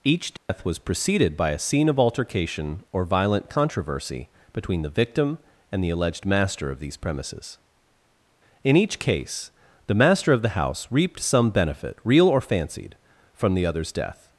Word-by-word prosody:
"Each 155 +5 +1
death - - -9
was - - -3
preceded 185 - +1
by 80 -2 +1
a 75 - -4
scene 150 0 +2
of 150 -3 +2
altercation 95 - -1
or 95 -1 -2
violent 100 +3 +1
controversy 70 - -3 0.2
between 90 -4 -4
the 75 -1 -8
victim 145 +7 +1 0.3
and 95 -2 -2
the 85 - -1
alleged 85 +3 -3
master 95 -7 0
of 65 - -11
these 75 -1 -10
premises. - - -8 1.1
"In 135 +3 +5
each 195 +4 +4
case - - -3 0.4
the 105 - +1
master 175 - +5
of 125 -4 +4
the 110 -4 -1
house 70 -1 -3
reaped 160 +8 +1
some 120 -3 +4
benefit, 90 -8 -2
real 155 +11 +7
or 135 -8 +4
fancied, 85 -7 -5 0.4
from 100 - 0
the 90 -1 +1
other's 80 -1 -3
death." - - -7
100 Hz, 165 wpm, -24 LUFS, 85-135 Hz, 1.1 s, real